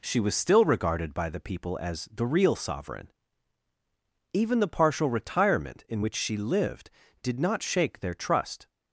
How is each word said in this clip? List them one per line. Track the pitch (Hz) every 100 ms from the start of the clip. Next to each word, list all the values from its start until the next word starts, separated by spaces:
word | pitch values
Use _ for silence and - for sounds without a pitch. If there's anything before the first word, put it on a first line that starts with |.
She | - 127
was | 104
still | - - 208
regarded | 190 110 85 82 80
by | 80 82
the | 80
people | - 90 87 90
as | 85 80 -
the | 107
real | 120 160 185
sovereign; | 110 - 71 - 53 50 _ _ _ _ _ _ _ _ _ _ _ _
even | 196 220 240
the | 202
partial | - 156 - 151
retirement | 117 - 175 202 127 69 - -
in | 110
which | 110
she | - - 104
lived | 107 190 123 120 - _ _ _
did | 123 120
not | 175 220
shake | - 185 147 -
their | 92
trust. | 85 - 156 - - - _ _